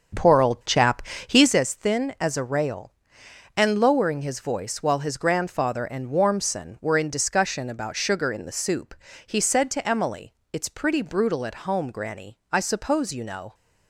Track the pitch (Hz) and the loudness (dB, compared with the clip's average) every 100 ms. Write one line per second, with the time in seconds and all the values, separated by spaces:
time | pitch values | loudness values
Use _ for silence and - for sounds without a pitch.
0 | _ - 175 143 127 120 - 139 123 - | _ 4 6 8 6 0 0 4 4 4
1 | - - - 247 285 175 127 - 208 226 | -6 -14 4 6 8 6 2 -2 -2 -2
2 | 269 - 160 143 123 143 151 95 - _ | -4 -4 -4 -2 -2 -2 -2 -4 -12 _
3 | _ - - - - - 214 208 240 285 | _ -20 -20 -20 -8 0 2 4 4 4
4 | 180 147 143 131 - 107 95 - 151 143 | 2 0 -6 -6 -4 -4 -4 -2 0 0
5 | 151 131 170 180 180 - 127 120 120 131 | -2 -2 0 0 0 -2 -2 -2 -6 -6
6 | 127 151 202 202 - 98 82 110 156 156 | -2 2 2 2 -4 -6 -10 -6 0 0
7 | 156 143 - 196 190 - 123 117 110 - | 0 -2 0 0 0 -4 -8 -6 -8 -4
8 | - 190 143 107 85 - - 165 - - | -2 0 0 -4 -8 -6 -4 -4 -6 -20
9 | - - - 214 - 262 262 285 - 226 | -20 -20 -4 -2 2 2 0 -2 -2 -2
10 | 156 95 - _ _ 156 - - 302 311 | -2 -6 -16 _ _ -10 -8 -4 -2 0
11 | 180 175 226 147 120 - 190 190 139 107 | -2 0 0 0 -4 -8 -4 -2 -2 -6
12 | 107 98 98 - _ 180 - 214 - 311 | -8 -10 -16 -20 _ -2 0 -4 0 -2
13 | 233 127 110 95 101 _ _ _ | -2 -6 -8 -10 -12 _ _ _